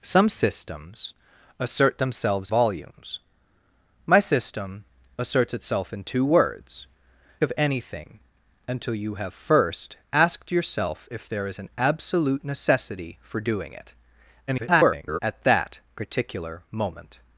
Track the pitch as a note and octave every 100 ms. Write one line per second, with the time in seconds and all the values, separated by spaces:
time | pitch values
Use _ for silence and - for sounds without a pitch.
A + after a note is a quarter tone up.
0 | - F#3 G#3+ - A2 - - D#2 D#2+ -
1 | - _ _ _ _ _ B2 - C3+ -
2 | C3 - A2 G2 F#2+ A2+ A#2 F2 - -
3 | - - _ _ _ _ _ _ _ _
4 | - F#3 - C3+ - - G2 G2 - _
5 | _ - B2 C3 A#2+ A#2+ - G#2+ F#2 G#2
6 | F#2 B2+ C#3 D#3+ E2 G1+ - - - _
7 | _ _ _ _ C#3 - D3 C3+ - E2
8 | - - _ _ _ _ - B2+ - A2+
9 | G#2 G2+ F#2+ - - D3+ F2 - - -
10 | _ D3 E3+ - - F3 E3+ - F2+ -
11 | - A2+ - G#2 G2 F#2+ F#2+ - C3 D#3+
12 | - F#3 C#3+ C#3 C#3+ C#3+ - C3 - G2
13 | E2+ - - A2+ A2 G#2 D2+ - - -
14 | _ _ _ _ - C3 A2+ E3+ D#3 D2+
15 | - - A2 - C3+ G#2+ - - _ -
16 | G#2+ - - G2+ E2 E2+ _ A2 G2+ E2
17 | E2 - _